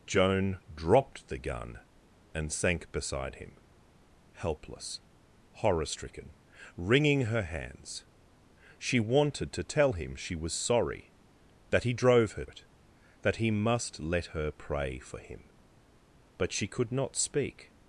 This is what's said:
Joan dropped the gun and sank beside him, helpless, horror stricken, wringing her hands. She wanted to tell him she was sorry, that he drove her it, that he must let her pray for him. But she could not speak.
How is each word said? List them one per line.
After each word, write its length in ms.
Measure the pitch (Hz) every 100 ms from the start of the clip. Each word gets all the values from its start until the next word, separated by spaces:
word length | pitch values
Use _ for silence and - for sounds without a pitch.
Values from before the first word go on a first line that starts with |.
| -
Joan 540 | 98 95 95 95 90 -
dropped 540 | 78 82 123 127 - -
the 100 | 67
gun 420 | 69 60 58 57 - _ _ _ _
and 180 | 80 78
sank 400 | - 95 85 -
beside 440 | 78 - 69 65
him, 220 | - - - - - _ _ - - -
helpless, 680 | - 87 76 - - - - - - _ - -
horror 340 | - 110 85
stricken, 500 | 73 - - - - - _ - -
wringing 480 | - 90 135 151 139
her 200 | 117 117
hands. 640 | 87 80 62 - - - - _ _ _ _ - - -
She 220 | - 127
wanted 540 | 107 135 147 - 80
to 100 | -
tell 300 | 87 156 143
him 220 | 92 65
she 200 | 69 -
was 180 | 85 80
sorry, 600 | - - 120 78 50 - - - _ - - -
that 140 | 95
he 100 | 120
drove 400 | 120 127 123 110
her 120 | - 65
it, 180 | - - - - - - -
that 160 | 104 -
he 140 | 113
must 480 | 104 110 120 - -
let 280 | 78 87 -
her 240 | 80 76
pray 480 | - - 71 69 65
for 200 | - -
him. 320 | - - - - - - _ _ _ - _ -
But 140 | 92
she 160 | - 104
could 240 | - 110
not 240 | 127 131
speak. 600 | - - 147 120 - - _